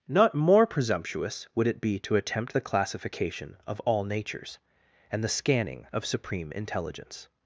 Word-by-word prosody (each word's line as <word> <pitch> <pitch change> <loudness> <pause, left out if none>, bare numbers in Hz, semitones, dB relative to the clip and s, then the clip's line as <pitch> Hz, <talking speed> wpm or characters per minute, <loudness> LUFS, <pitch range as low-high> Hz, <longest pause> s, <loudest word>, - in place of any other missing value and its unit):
Not 215 0 +6
more 185 +9 +8
presumptuous 115 - -2
would 115 +1 +3
it 115 - 0
be 105 -3 -1
to 110 - -1
attempt 110 +5 0
the 135 - +2
classification 100 -4 -3
of - - -7
all 110 -4 +2
natures, 105 +1 -6 0.5
and 105 +1 -2
the 110 - 0
scanning 115 - +1
of - - -4
supreme 85 -5 -4
intelligence. 105 +2 -7
110 Hz, 155 wpm, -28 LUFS, 100-135 Hz, 0.5 s, more